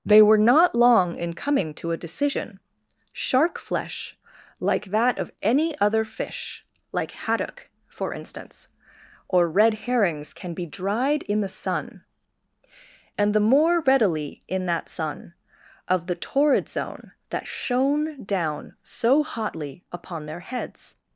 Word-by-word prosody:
They 210 Hz, 0 st, +9 dB
were 215 Hz, +1 st, +7 dB
not 245 Hz, +10 st, +5 dB
long 235 Hz, -8 st, +5 dB
in 170 Hz, 0 st, -4 dB
coming 190 Hz, -, -1 dB
to 170 Hz, -, -5 dB
a 165 Hz, -, -1 dB
decision. 275 Hz, -, -2 dB, 0.5 s
Shark 300 Hz, +7 st, +1 dB
flesh, -, -, -5 dB, 0.4 s
like -, -, 0 dB
that 220 Hz, +6 st, +1 dB
of -, -, -4 dB
any 295 Hz, +9 st, +2 dB
other 220 Hz, +2 st, +3 dB
fish 220 Hz, -, -7 dB, 0.3 s
like -, -, -2 dB
haddock, -, -, -4 dB, 0.2 s
for -, -, -5 dB
instance, -, -, -5 dB, 0.6 s
or 175 Hz, -2 st, +3 dB
red 215 Hz, +5 st, +3 dB
herrings 190 Hz, -12 st, 0 dB
can 180 Hz, -3 st, -7 dB
be 175 Hz, +1 st, -5 dB
dried 210 Hz, -, -1 dB
in 205 Hz, +1 st, -1 dB
the 195 Hz, -2 st, +3 dB
sun; -, -, -1 dB, 1.1 s
and 205 Hz, 0 st, +1 dB
the 210 Hz, 0 st, +4 dB
more 320 Hz, +7 st, +4 dB
readily 205 Hz, -, +1 dB
in 185 Hz, 0 st, -2 dB
that 170 Hz, -2 st, -2 dB
sun 160 Hz, +2 st, -3 dB, 0.5 s
of 180 Hz, -1 st, 0 dB
the 180 Hz, -, -1 dB
torrid 285 Hz, +7 st, +1 dB
zone -, -, -3 dB, 0.2 s
that -, -, -4 dB
shone 280 Hz, +3 st, -1 dB
down 170 Hz, -7 st, -3 dB
so 260 Hz, +6 st, +3 dB
hotly 180 Hz, -, -5 dB
upon 175 Hz, -3 st, -7 dB
their 155 Hz, +3 st, -7 dB
heads. 240 Hz, +8 st, -5 dB
210 Hz, 140 wpm, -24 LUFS, 175-255 Hz, 1.1 s, They